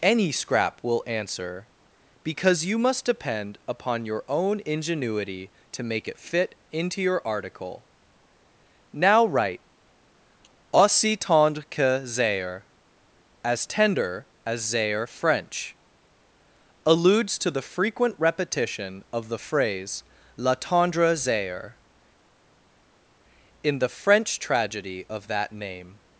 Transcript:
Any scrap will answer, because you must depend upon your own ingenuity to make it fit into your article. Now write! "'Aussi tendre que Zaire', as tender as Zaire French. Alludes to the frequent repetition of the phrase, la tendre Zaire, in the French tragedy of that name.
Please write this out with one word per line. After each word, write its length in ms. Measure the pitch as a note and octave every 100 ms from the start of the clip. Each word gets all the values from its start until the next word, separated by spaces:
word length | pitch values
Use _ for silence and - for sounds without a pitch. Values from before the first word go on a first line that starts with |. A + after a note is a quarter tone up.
Any 300 | F3 A#3 F3+
scrap 520 | - - A#2+ F#2 -
will 200 | A#2+ A#2
answer, 600 | - A2+ G2+ - F2+ F2+ G2+ _ _ _ _ _
because 420 | - - F#3+ F3
you 140 | E3+ A3+
must 260 | B3 C4
depend 540 | - A#3+ C#3+ A2 G2+ G#2 -
upon 380 | A#2+ B2+ A#2
your 180 | A2+ G#2+ -
own 320 | D3 F#3+ G#3
ingenuity 880 | - D#3 D3+ D#3+ A#2+ G#2+ G2 F#2+ F#2 _ _
to 100 | -
make 240 | A#2+ A2 G#2+
it 100 | -
fit 380 | - E3+ F#3 - _
into 300 | D#3 F3 G3
your 240 | F#3 F#3 A2+
article. 600 | G#2+ F#2+ - F#2 F2 _ _ _ _ _ _ _ _ _ _ _
Now 320 | D3 F3+ A3
write! 360 | A3+ C3+ G2+ F#2 _ _ _ _ _ _ _ _ _ _ _
"'Aussi 460 | C#3+ G3+ - A3 G#3+
tendre 460 | - D#3 D3+ D3+ -
que 340 | - C3 C3
Zaire', 640 | C3 A#2 A2+ G2 F#2 F#2 _ _ _ _ _ _ _ _
as 220 | A#2+ A#2+
tender 640 | - - G#3+ D3+ F#2 F#2 - _
as 160 | A2+ A#2
Zaire 460 | G#2+ A#2 G#2+ G#2 A#2
French. 680 | - E3 B2 E2 - - - _ _ _ _ _ _ _ _ _ _
Alludes 540 | D#3 E3 F3 G#3 G#3+ -
to 100 | F#3
the 140 | C3+
frequent 500 | - - G#3 - A#3+ -
repetition 840 | D#3+ E3 C#3 D3 A#2 - G2 F#2+ -
of 180 | A#2+ A2
the 100 | A2+
phrase, 640 | - D3+ A#2+ G2 G2 - _ - - -
la 160 | B2+
tendre 640 | C3 - F3 F3 E3 E3 E3
Zaire, 600 | B2+ A2 F#2+ F2+ A2 - _ _ _ _ _ _ _ _ _ _ _ _ _ _ _ _ _ _
in 160 | D3+ C#3
the 100 | B2
French 500 | - - G#3 A3 -
tragedy 680 | - B2+ G#2+ G#2+ F#2+ F#2 -
of 180 | G#2+ G2+
that 260 | G#2+ G#2
name. 480 | G#2+ G2+ F#2 F2+ G#2+ _